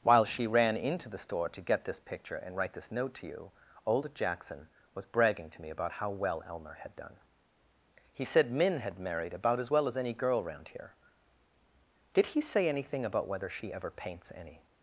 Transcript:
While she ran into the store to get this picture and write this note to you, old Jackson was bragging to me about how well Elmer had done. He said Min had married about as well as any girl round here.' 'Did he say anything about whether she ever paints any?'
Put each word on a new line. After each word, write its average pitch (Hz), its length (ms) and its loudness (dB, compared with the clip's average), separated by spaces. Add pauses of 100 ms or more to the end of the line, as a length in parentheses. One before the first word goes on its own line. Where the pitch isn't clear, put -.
While 117 220 10
she 117 220 -2
ran 113 300 6
into 131 320 -2
the 104 100 -8
store 85 300 -2
to - 120 -10
get 104 240 2
this - 140 -4
picture - 380 -10
and 92 200 -8
write 95 160 -2
this - 180 -12
note 127 240 -4
to 90 120 -10
you, 80 240 -12 (340)
old 139 300 0
Jackson 87 520 -4 (280)
was 98 100 -8
bragging 104 460 2
to - 100 -16
me 78 80 -10
about 85 220 -4
how 104 180 -4
well 95 380 -2
Elmer 80 340 -12
had - 140 -12
done. - 200 -14 (960)
He 135 140 -6
said 139 260 4
Min 160 280 2
had 98 200 -6
married 85 340 -2
about 117 260 0
as 127 120 -4
well 147 180 4
as 120 100 -2
any 123 160 -2
girl 123 280 2
round 82 280 -8
here.' - 260 -14 (1200)
'Did - 140 6
he 302 140 0
say 190 280 2
anything 139 360 -2
about 101 220 0
whether 95 220 -4
she - 240 -8
ever 92 180 -6
paints - 420 -10
any?' 82 300 -16 (200)